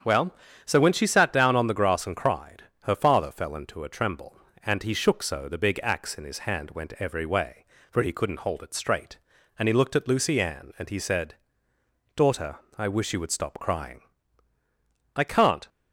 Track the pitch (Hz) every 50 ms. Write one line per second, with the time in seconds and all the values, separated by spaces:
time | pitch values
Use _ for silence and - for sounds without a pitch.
0 | _ 113 107 113 160 180 - _ - - - - _ - - 147 143 170 185 -
1 | 220 196 - 202 175 - - 135 127 127 123 123 117 113 104 101 101 95 92 87
2 | - 98 85 - - 135 101 69 73 73 - - - _ _ _ _ - 101 -
3 | - 147 139 107 80 69 - - 87 73 76 76 71 - - 82 76 71 - -
4 | 120 104 85 73 67 - _ _ _ _ _ - _ 110 104 98 - 110 107 -
5 | - - - - - - - 69 69 71 85 82 107 104 92 - - 117 95 -
6 | - - - - - 71 69 - - 110 98 80 73 - - 80 78 76 - -
7 | 98 87 - 82 80 78 92 98 78 65 - _ _ _ _ _ _ _ _ 120
8 | 123 87 82 - 113 101 82 76 - 101 82 - - - - - - - 107 76
9 | - _ - _ _ _ _ _ _ _ _ - 110 110 110 123 135 - - 151
10 | - - 131 131 - - 156 120 95 82 73 65 69 69 - - 90 - 101 95
11 | - - 95 87 80 78 - _ _ _ _ _ _ _ _ _ _ _ _ _
12 | _ _ _ - 151 139 127 - 85 71 73 - _ _ _ - 107 101 98 110
13 | 107 - - 95 82 - - - - 73 _ - - - 90 80 71 64 62 -
14 | _ _ _ _ _ _ _ _ _ _ _ _ _ _ _ _ _ _ _ _
15 | _ _ _ - 151 - - - 226 147 87 73 - _ _ _ _ _